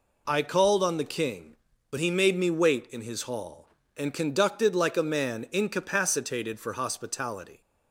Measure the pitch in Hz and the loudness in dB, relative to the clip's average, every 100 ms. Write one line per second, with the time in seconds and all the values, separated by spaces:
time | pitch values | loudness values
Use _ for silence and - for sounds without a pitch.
0 | _ _ - 147 147 175 196 202 185 165 | _ _ -2 -2 2 4 6 6 2 0
1 | 147 - 147 92 78 - _ _ _ 139 | -4 -2 -2 -4 -14 -20 _ _ _ -2
2 | 175 180 190 185 180 165 170 127 - 120 | 0 4 2 4 0 4 4 4 -4 -12
3 | 110 110 - 120 87 73 _ _ _ - | -8 -8 -6 -6 -8 -14 _ _ _ -6
4 | 143 139 156 139 202 202 220 180 165 175 | -6 -2 0 2 2 4 2 4 2 2
5 | 156 151 135 113 120 180 208 185 - 196 | 0 0 -2 -4 -4 -2 -2 -4 -2 -2
6 | 185 147 117 123 117 107 117 104 123 - | 0 -2 -2 -4 -4 -6 -8 -4 -4 -6
7 | 117 - 127 101 85 - _ _ _ | -8 -6 -6 -8 -12 -20 _ _ _